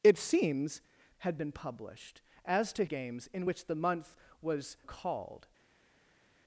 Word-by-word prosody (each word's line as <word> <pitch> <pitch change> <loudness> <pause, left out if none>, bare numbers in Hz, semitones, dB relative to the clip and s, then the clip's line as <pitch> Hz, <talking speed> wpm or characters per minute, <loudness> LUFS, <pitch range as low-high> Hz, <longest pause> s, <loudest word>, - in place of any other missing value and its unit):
It 420 -1 +13
seems 150 - +3 0.4
had 175 -3 -1
been 155 -2 -2
published 125 -7 -10 0.2
as 195 +4 +3
to 205 - +3
games 130 -6 -5
in 180 +3 -4
which 180 -1 -1
the 165 - -1
month 175 +1 +1 0.3
was 150 -4 -2
called. - - -6
160 Hz, 130 wpm, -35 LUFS, 140-180 Hz, 0.4 s, It